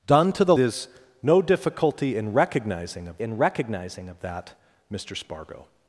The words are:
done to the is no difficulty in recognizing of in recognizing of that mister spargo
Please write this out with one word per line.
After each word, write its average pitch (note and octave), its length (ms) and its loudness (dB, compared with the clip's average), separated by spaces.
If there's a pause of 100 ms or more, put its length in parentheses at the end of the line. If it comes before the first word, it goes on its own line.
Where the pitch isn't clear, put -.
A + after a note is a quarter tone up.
done D#3+ 260 6
to G3+ 120 2
the F3+ 140 6
is B2 300 0 (340)
no E3+ 200 6
difficulty D3 720 0
in G#2+ 160 -4
recognizing G2+ 720 -2
of F2 160 -14
in A2+ 160 -6
recognizing G#2 720 -4
of F2+ 140 -16
that F2+ 320 -10 (380)
mister G2+ 240 -10
spargo - 560 -14 (180)